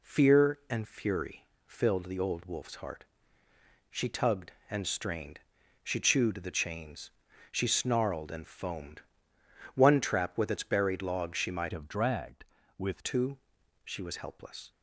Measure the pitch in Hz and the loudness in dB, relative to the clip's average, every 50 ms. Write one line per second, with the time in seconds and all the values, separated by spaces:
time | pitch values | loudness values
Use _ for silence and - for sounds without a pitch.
0 | _ - - - 139 135 139 143 143 143 147 _ _ _ 120 113 107 - - - | _ -4 2 4 8 8 10 8 8 6 2 _ _ _ -4 -4 -4 -6 -12 -4
1 | - 107 95 85 73 69 - - _ _ _ _ _ _ - - 120 113 98 92 | 0 0 0 0 -2 -4 -10 -16 _ _ _ _ _ _ -4 0 2 2 2 0
2 | 87 90 92 92 92 98 87 85 87 90 87 78 - - - - - 71 71 - | -2 -4 -2 -2 0 0 -2 -4 -6 -8 -8 -8 -8 -10 -14 -12 -10 -10 -10 -12
3 | - _ _ _ _ _ _ _ _ _ _ _ _ _ _ _ _ _ - - | -16 _ _ _ _ _ _ _ _ _ _ _ _ _ _ _ _ _ -6 -4
4 | - 120 - - - 120 107 95 95 - - _ _ - 107 104 95 - - - | -4 -4 -2 0 2 2 2 0 -4 -16 -20 _ _ -8 -6 -6 -4 -4 -6 -4
5 | - 101 87 82 71 71 73 - _ _ _ _ _ _ _ _ _ - - 104 | -4 -6 -6 -6 -8 -12 -14 -18 _ _ _ _ _ _ _ _ _ -6 -6 0
6 | - - - 139 120 110 92 95 87 92 - - - 85 82 82 80 78 73 - | 2 2 4 4 4 2 0 -2 -8 -4 -4 -4 -4 -4 -6 -10 -12 -14 -14 -16
7 | - - _ _ _ _ - - - - - - 127 113 - - - 127 120 117 | -16 -18 _ _ _ _ -20 -20 -20 -8 -4 -2 0 2 2 0 2 2 2 4
8 | 113 104 87 78 78 76 85 82 80 - - - - 90 85 80 73 71 78 - | 4 2 0 -2 -6 -8 -8 -10 -10 -12 -10 -6 -6 -6 -4 -6 -8 -12 -16 -18
9 | - _ _ _ _ _ _ _ _ _ - - - - _ 131 131 139 147 139 | -20 _ _ _ _ _ _ _ _ _ -20 -20 -20 -10 _ 6 8 8 8 6
10 | - - - 95 90 - - - 107 104 104 - - _ 110 101 101 98 92 85 | 4 2 0 0 0 0 0 -2 0 0 -2 -6 -2 _ 0 2 2 2 0 -2
11 | 95 92 90 92 87 85 85 - - - 90 87 85 85 - 82 73 73 - 101 | -2 -2 -2 -2 -2 -4 -4 -6 -4 -4 -4 -4 -4 -4 -4 -8 -8 -6 -2 0
12 | 113 127 123 90 64 62 62 _ - _ _ _ _ _ _ - 95 98 90 - | 0 0 0 -2 -4 -8 -14 _ -20 _ _ _ _ _ _ -4 -4 -4 -4 -4
13 | - - - 127 123 135 139 _ _ _ _ _ _ _ _ _ _ - - - | -6 -2 0 0 0 0 -4 _ _ _ _ _ _ _ _ _ _ -12 -10 -8
14 | 92 87 - - - 69 - - - - - - - - _ _ | -8 -8 -8 -8 -10 -12 -12 -12 -18 -16 -16 -16 -18 -18 _ _